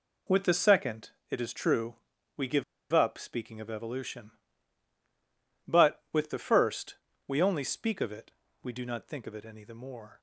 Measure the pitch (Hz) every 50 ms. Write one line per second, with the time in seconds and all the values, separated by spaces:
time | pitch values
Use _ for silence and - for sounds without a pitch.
0 | _ _ _ _ _ - 190 190 190 - 233 - - 214 202 - - 123 110 110
1 | - - _ _ _ _ 139 120 120 110 - - - 175 143 117 113 117 120 _
2 | _ _ _ _ _ _ _ - 135 123 147 143 123 _ _ _ _ _ 160 165
3 | 127 113 - - - - - 117 107 - 117 110 110 107 113 104 113 113 123 135
4 | 131 - - 120 107 104 _ _ _ _ _ _ _ _ _ _ _ _ _ _
5 | _ _ _ _ _ _ _ _ _ _ _ _ _ - 135 170 160 147 - _
6 | _ _ - 156 151 - - 127 - - 233 185 123 110 - - - - - _
7 | _ _ _ _ _ - 139 143 170 202 185 151 131 - - - - 226 220 -
8 | 131 101 104 107 - - _ _ _ _ _ _ - 127 120 127 123 123 120 113
9 | - _ 156 135 110 120 104 107 101 110 107 107 104 110 117 113 127 135 127 117
10 | 107 104 - _